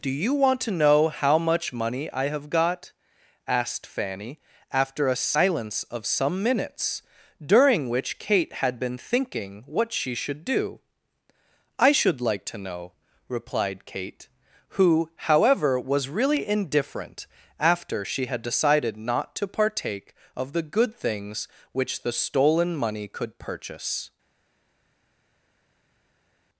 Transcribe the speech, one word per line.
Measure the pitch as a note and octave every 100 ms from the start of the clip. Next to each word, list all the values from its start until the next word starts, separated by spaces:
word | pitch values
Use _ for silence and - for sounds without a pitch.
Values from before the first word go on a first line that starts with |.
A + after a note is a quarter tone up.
"Do | C#3
you | C#3 G#3
want | C#4+ C4+ B3+
to | -
know | F3+ D3 D3+ D#3+
how | - C#3 D#3+
much | E3 E3 -
money | A#2+ A2+ B2 D#3+
I | - C#3
have | D3 D3
got?" | E3 E3+ F3+ - _ _ _ _ _ -
asked | B2 A#2+ -
Fanny, | - - G2+ F#2+ G#2+ D3 _ _ _
after | C3+ C3+ - C#3
a |
silence | B2+ - D3+ F#3+ D#3 G#2+ - -
of | A#2+ -
some | - C#3 F#3
minutes, | G#3+ B3 A#2 - - - _ _ - _
during | C#3+ G#3+ C#4+ G3+ B2+
which | B2 - -
Kate | - G3+ -
had | - C3 B2
been | B2 B2
thinking | - B3+ C4 A#2+ G2 G2+ C3
what | D#3 A3+
she | - C3
should | A#2+ - C#3+
do. | F#3 B3 A#2+ G2 _ _ _ _ _ _ _ _ _ -
"I | C4
should | C#4+ G3+ C3
like | A#2+ G#2
to | - G#2+
know," | F#2+ F2 F2+ _ _ _ _
replied | B2 - A#2+ G2+ F#2+
Kate, | - G2 F#2+ _ - _ _ _ _
who, | - F#3 D#3+ D#3+ _ -
however, | D#3 A3 B3 D3 B2+
was | C3 C#3 C3
really | E3+ C4+ D4 -
indifferent | G#3 E3+ D3 - G#2 E2+ - - _ _ _
after | D#3 F3 - G#2+
she | G2 -
had | B2+ B2
decided | A2+ - D3 D3+ A#2+ G#2+
not | A2+ B2 - -
to | G3
partake | - G#3+ - A#2+ G2+ _ _ _
of | - C3+
the | D#3+
good | D#3 G#3+ A#3 -
things | A#2+ G#2 G2+ G#2+ - - _
which | C3 C3 -
the | A#2+
stolen | - - C3+ C#3+ D#3+ F3
money | E3 A2+ G#2+ G#2
could | - A2+ _
purchase. | - F2+ - D2+ - - - _ _ _ _ _ _ _ _ _ _ _ _ _ _ _ _ _ _ _ _ _ _ _ _